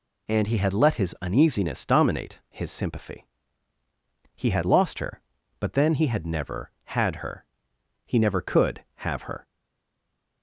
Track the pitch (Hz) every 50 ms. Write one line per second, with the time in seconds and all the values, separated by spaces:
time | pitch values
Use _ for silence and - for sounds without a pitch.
0 | _ _ _ _ _ - 110 110 104 110 117 101 95 95 92 104 131 151 - -
1 | 101 87 - - - 90 92 127 160 160 - 104 95 80 67 - - - 127 147
2 | 160 117 80 67 50 - - - _ _ _ - 87 82 - - 101 85 - -
3 | - - - - _ _ _ _ _ _ _ _ _ _ _ _ _ _ _ _
4 | _ _ _ _ _ _ _ - - 117 95 92 - 87 123 180 190 - - -
5 | - - - - _ _ _ _ _ _ _ _ 107 95 - 139 147 160 160 131
6 | 160 131 113 95 78 80 82 78 76 - 57 57 - - _ _ _ - - 120
7 | 110 95 78 73 - 57 50 - _ _ _ _ _ _ _ _ _ _ _ _
8 | _ _ - 117 110 104 95 92 - - - 160 107 71 58 - _ _ _ -
9 | - 87 71 65 - - - 50 - _ _ _ _ _ _ _ _ _ _ _
10 | _ _ _ _ _ _ _ _